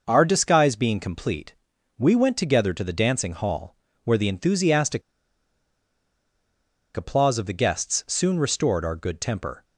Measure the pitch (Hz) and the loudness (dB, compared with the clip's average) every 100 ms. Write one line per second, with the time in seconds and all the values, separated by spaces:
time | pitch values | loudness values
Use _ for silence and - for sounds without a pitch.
0 | - 120 165 190 - 165 147 117 120 104 | 4 4 4 2 4 4 4 2 -2 -2
1 | 92 85 - 78 - _ _ _ _ - | -4 -6 -4 -6 -8 _ _ _ _ 0
2 | 135 233 262 - 165 127 101 85 90 87 | 2 4 2 0 2 2 2 -2 -4 0
3 | 113 131 92 87 104 80 - _ _ _ | 0 0 -6 -4 -4 -4 -8 _ _ _
4 | - 113 104 95 165 196 180 151 147 110 | 0 2 2 0 -2 2 2 2 0 -6
5 | _ _ _ _ _ _ _ _ _ _ | _ _ _ _ _ _ _ _ _ _
6 | _ _ _ _ _ _ _ _ _ - | _ _ _ _ _ _ _ _ _ -12
7 | - 139 139 113 98 87 110 80 - - | -4 0 2 0 -6 0 0 0 -6 -6
8 | - - 180 175 143 - 147 90 82 80 | -6 -2 -2 0 -2 0 0 0 -2 -4
9 | 92 82 - 104 73 62 _ | -6 -6 -6 -6 -8 -12 _